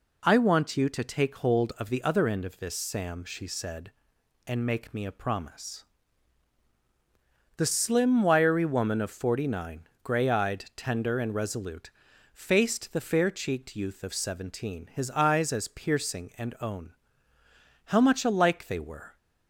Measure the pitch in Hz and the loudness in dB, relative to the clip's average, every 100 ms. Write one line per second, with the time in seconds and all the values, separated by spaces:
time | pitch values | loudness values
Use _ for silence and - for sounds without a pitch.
0 | _ _ 165 226 226 160 147 143 135 - | _ _ 4 6 6 4 2 0 0 0
1 | 120 - 139 - 131 117 117 - 104 127 | -6 0 -2 0 2 4 2 -4 -4 -2
2 | 147 180 135 98 92 - 92 - - 107 | 0 2 2 0 -4 -8 -8 -6 -6 -6
3 | 90 87 87 - 95 - 87 82 87 _ | -6 -8 -10 -12 -10 -8 -8 -10 -14 _
4 | _ _ _ _ - 123 120 117 - 110 | _ _ _ _ -6 -4 -2 -4 -4 -8
5 | 101 - 127 104 76 - - - _ _ | -8 -6 -4 -4 -6 -14 -14 -16 _ _
6 | _ _ _ _ _ _ _ _ _ _ | _ _ _ _ _ _ _ _ _ _
7 | _ _ _ _ _ - 160 - - 233 | _ _ _ _ _ -4 -2 0 2 4
8 | 247 247 185 160 160 165 165 131 110 107 | 4 4 6 6 6 4 2 2 2 0
9 | 104 - 123 120 147 98 82 80 - _ | -2 -2 0 0 0 -4 -6 -12 -18 _
10 | - 120 131 113 98 101 - - - 113 | -2 0 2 2 0 -4 -10 -10 -4 -2
11 | 117 123 113 104 107 120 92 82 - _ | 0 0 -2 -2 -4 -4 -8 -10 -16 _
12 | _ _ _ - - 190 226 - - 170 | _ _ _ -20 2 2 2 -2 -6 -6
13 | - 160 180 190 - 127 127 107 98 95 | 0 2 2 -2 -4 -4 -6 -6 -6 -6
14 | 95 - - 90 95 - 110 85 85 - | -8 -6 -6 -6 -8 -8 -8 -8 -10 -6
15 | 131 143 151 151 156 113 - - - 147 | -4 2 2 2 0 -4 -6 -8 -2 0
16 | - 92 87 - 120 - 113 95 82 _ | -2 -8 -12 -8 -10 -6 -6 -6 -10 _
17 | _ _ _ _ _ _ _ _ - 208 | _ _ _ _ _ _ _ _ 0 4
18 | 262 262 247 196 175 170 - 87 76 76 | 6 4 2 4 4 2 -6 -6 -6 -14
19 | - _ _ _ | -16 _ _ _